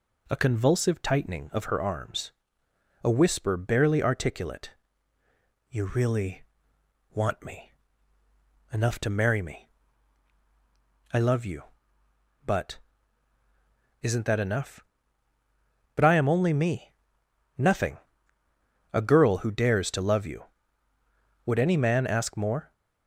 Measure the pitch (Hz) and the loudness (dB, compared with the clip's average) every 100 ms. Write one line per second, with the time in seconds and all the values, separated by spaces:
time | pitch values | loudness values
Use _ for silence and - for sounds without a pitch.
0 | _ _ _ 117 135 117 127 180 - 165 | _ _ _ -2 0 2 2 2 0 -2
1 | - 143 - 85 71 110 - 85 98 78 | -2 -2 -2 -10 -6 -8 -4 -2 -2 -4
2 | 57 - - _ _ _ _ _ _ _ | -8 -10 -10 _ _ _ _ _ _ _
3 | 123 117 180 - - 90 92 117 151 156 | -2 4 2 2 -4 -4 0 2 2 2
4 | - 98 - - 82 - - _ _ _ | 0 -2 -4 -4 -10 -10 -18 _ _ _
5 | _ _ _ _ _ _ _ 110 98 123 | _ _ _ _ _ _ _ -6 -4 0
6 | 120 113 95 90 - _ _ _ _ _ | 0 0 -4 -8 -20 _ _ _ _ _
7 | _ - 107 - - - - _ _ _ | _ -2 -2 -2 -14 -16 -20 _ _ _
8 | _ _ _ _ _ _ _ 110 117 - | _ _ _ _ _ _ _ -2 -2 -2
9 | 113 101 113 110 85 - _ _ _ _ | -4 0 2 0 -4 -14 _ _ _ _
10 | _ _ _ _ _ _ _ _ _ _ | _ _ _ _ _ _ _ _ _ _
11 | _ 120 120 127 113 73 - _ _ _ | _ 0 2 0 -4 -10 -14 _ _ _
12 | _ _ _ _ - 98 - - - _ | _ _ _ _ -4 -4 -4 -18 -20 _
13 | _ _ _ _ _ _ _ _ _ _ | _ _ _ _ _ _ _ _ _ _
14 | 123 117 113 107 98 120 - - _ _ | -4 -2 0 0 0 -4 -6 -16 _ _
15 | _ _ _ _ _ _ _ _ _ - | _ _ _ _ _ _ _ _ _ 2
16 | 151 170 139 175 180 147 170 - - _ | 4 6 4 2 2 2 0 -2 -10 _
17 | _ _ _ _ _ - 147 190 82 69 | _ _ _ _ _ 0 0 2 -4 -6
18 | _ _ _ _ _ _ _ _ _ 113 | _ _ _ _ _ _ _ _ _ -4
19 | 110 147 139 92 113 107 120 107 87 - | 4 6 6 2 -2 0 2 2 0 -4
20 | 95 107 101 65 - _ _ _ _ _ | 0 0 -2 -12 -16 _ _ _ _ _
21 | _ _ _ _ - 117 143 175 120 123 | _ _ _ _ -2 0 2 2 2 2
22 | 131 110 - - 104 131 - _ _ _ | 0 -2 -4 -4 -4 -4 -8 _ _ _